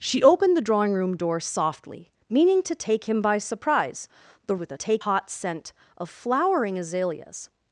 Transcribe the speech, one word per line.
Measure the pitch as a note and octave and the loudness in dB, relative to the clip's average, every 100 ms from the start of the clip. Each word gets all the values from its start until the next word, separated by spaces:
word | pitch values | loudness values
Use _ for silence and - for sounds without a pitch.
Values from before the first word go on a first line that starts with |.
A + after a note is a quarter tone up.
She | - B3+ | -2 6
opened | C4+ F4+ F#4+ E4 | 6 8 4 2
the | A3 | 2
drawing | G#3 G#3 | 2 2
room | G3 F#3 | 0 -2
door | F3+ E3+ E3 | -2 -2 -2
softly, | - - D#3+ D3+ - - E3+ _ _ | -4 -2 -2 -4 -16 -18 -20 _ _
meaning | A#3+ F4 F#4+ | 2 4 4
to | F4+ | 0
take | E4 - A3 | -8 -2 -2
him | A3+ A3 | 0 0
by | G#3 G#3 | 0 0
surprise. | - G#3+ - C#4+ C#3 - - _ - _ - | -4 -6 0 0 0 -8 -18 _ -20 _ -6
The | F#3+ | -6
with | E3+ | -6
a | |
take | C3+ - A3 | -10 -2 -2
hot | G#3 F#3+ - | 0 -2 -4
scent | - F#3 E3 - _ _ _ | -8 -6 -8 -12 _ _ _
of | F3 | -14
flowering | - A#3+ C4 F4+ F4+ G#3 F#3 | -10 -4 0 2 0 -2 -4
azaleas. | E3 F3+ F3+ D3+ - - - _ _ | -4 -4 -4 -6 -12 -18 -20 _ _